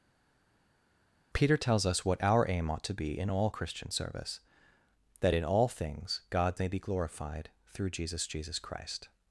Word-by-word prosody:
Peter 150 +1 +6
tells 110 -8 +3
us 90 +1 +2
what 90 0 +1
our 110 +2 +6
aim 85 -3 0
ought 80 - -3
to - - -2
be 75 -1 -4
in 95 +2 -2
all 100 +2 +2
Christian - - -7
service,' - - -3 0.8
that 90 -3 +5
in 85 -1 +3
all 100 +9 +5
things 75 - -4
God 90 0 +1
may 95 - +1
be 95 +1 -2
glorified 80 -5 -4 0.2
through 100 -1 -4
Jesus 85 -2 -3
Jesus 80 +2 -4
Christ.' - - -8
90 Hz, 160 wpm, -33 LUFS, 85-100 Hz, 0.8 s, Peter